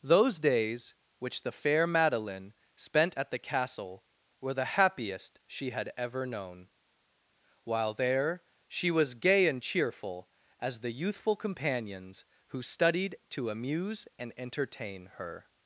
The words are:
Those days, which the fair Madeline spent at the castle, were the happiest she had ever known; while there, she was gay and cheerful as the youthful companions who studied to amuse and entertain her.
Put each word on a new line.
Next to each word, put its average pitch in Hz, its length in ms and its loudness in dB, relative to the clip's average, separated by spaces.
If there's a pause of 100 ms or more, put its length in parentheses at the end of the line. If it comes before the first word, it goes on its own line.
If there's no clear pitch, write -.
Those 180 360 6
days, 120 560 2 (240)
which - 240 -6
the 120 80 -4
fair 151 340 2
Madeline 110 680 0 (220)
spent - 420 0
at 135 120 -4
the 127 80 -4
castle, 117 680 -4 (360)
were 131 160 -4
the 127 100 0
happiest 123 800 0
she - 240 -6
had 113 260 -6
ever 123 300 -4
known; 92 440 -8 (920)
while 110 300 0
there, 131 480 0 (260)
she - 220 0
was 160 240 4
gay 185 340 6
and 131 140 0
cheerful 107 680 -4 (300)
as 120 200 -4
the 120 120 -4
youthful 196 440 -2
companions 113 920 -6 (220)
who 131 160 -8
studied 175 520 0 (140)
to 123 220 -4
amuse 156 560 -4 (100)
and 120 200 -10
entertain 120 680 -6 (120)
her. 85 300 -10 (180)